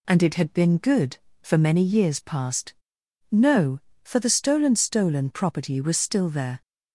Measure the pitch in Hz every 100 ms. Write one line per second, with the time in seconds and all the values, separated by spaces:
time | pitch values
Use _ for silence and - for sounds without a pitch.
0 | - 180 170 170 160 - 175 170 262 277
1 | 131 - _ _ - 160 156 175 185 220
2 | 175 139 - 151 127 127 - _ _ _
3 | _ _ _ 208 277 262 139 135 _ _
4 | - 247 233 - 269 302 294 220 - 220
5 | 185 147 135 - 180 - 139 135 147 165
6 | - 208 180 147 127 123 _ _ _